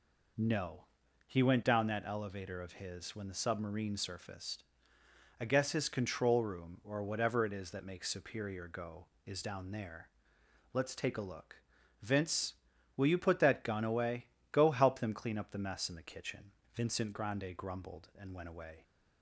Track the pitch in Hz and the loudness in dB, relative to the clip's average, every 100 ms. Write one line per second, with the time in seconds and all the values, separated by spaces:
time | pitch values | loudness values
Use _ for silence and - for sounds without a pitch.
0 | _ _ _ - 113 107 87 80 - _ | _ _ _ -2 0 2 -2 -10 -20 _
1 | _ _ _ 135 127 127 120 117 110 104 | _ _ _ 4 6 6 6 4 4 -2
2 | 87 104 104 98 92 90 87 - 95 87 | -4 -6 -6 -8 -8 -8 -8 -10 -10 -10
3 | - 107 98 95 120 107 104 104 107 101 | -10 -8 -8 -2 0 0 -2 -2 -2 -4
4 | - 87 - 95 - - _ _ _ _ | -6 -8 -14 -12 -12 -12 _ _ _ _
5 | _ - - _ 113 139 143 160 - - | _ -20 -20 _ 4 4 4 -2 -2 -2
6 | 120 - 123 120 110 90 85 90 104 104 | -2 2 6 6 4 -4 -10 -14 -6 -4
7 | 101 107 113 120 110 98 92 98 95 92 | -2 0 2 4 0 -2 -8 -10 -10 -8
8 | - 98 - 110 104 92 85 90 85 82 | -8 -8 -8 -6 -6 -6 -8 -10 -10 -12
9 | 87 _ - 95 110 98 92 107 92 82 | -18 _ -12 -8 -6 -6 -6 -8 -8 -12
10 | - _ _ _ _ _ _ 127 127 - | -18 _ _ _ _ _ _ -2 -2 -2
11 | 131 110 98 80 _ - _ _ _ _ | -2 -2 -8 -10 _ -20 _ _ _ _
12 | 101 139 165 - - - _ _ _ - | 2 2 4 -2 -4 -10 _ _ _ 2
13 | 139 170 196 180 147 135 - 107 110 113 | 4 4 4 6 6 6 0 0 0 2
14 | 120 120 - _ _ 147 156 127 135 127 | 0 -2 -8 _ _ 6 6 8 6 6
15 | 113 104 120 107 101 101 98 90 - 85 | -4 -2 -4 -4 -4 -4 -4 -4 -8 -8
16 | - - - - 101 _ _ - 117 - | -12 -10 -10 -12 -18 _ _ -2 -2 0
17 | 110 101 107 101 92 87 95 92 90 85 | -4 -2 -2 -2 -4 -6 -6 -6 -8 -12
18 | - - 98 90 85 85 80 80 _ _ | -16 -14 -10 -10 -10 -10 -12 -14 _ _
19 | _ _ | _ _